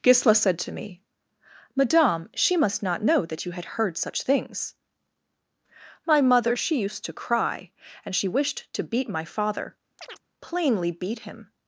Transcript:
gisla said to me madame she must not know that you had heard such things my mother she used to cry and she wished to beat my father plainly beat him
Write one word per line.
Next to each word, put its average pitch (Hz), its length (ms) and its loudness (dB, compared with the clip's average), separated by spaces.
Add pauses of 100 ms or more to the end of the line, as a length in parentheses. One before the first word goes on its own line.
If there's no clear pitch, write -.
gisla 247 320 6
said 180 240 2
to - 120 -6
me 165 320 -10 (720)
madame 247 580 2
she - 220 0
must 240 260 2
not 185 220 -2
know 240 220 4
that 160 200 -8
you 180 60 -4
had - 280 -8
heard 190 180 -2
such - 260 -6
things - 520 -2 (1300)
my 302 160 4
mother 247 340 4
she 269 240 0
used 202 260 -4
to 160 80 -10
cry - 580 -4 (340)
and 185 100 -6
she 196 140 -2
wished 269 460 -2
to - 80 -2
beat 226 260 -4
my 160 160 -4
father 208 500 -4 (680)
plainly 233 500 0
beat 180 280 -6
him - 300 -14 (180)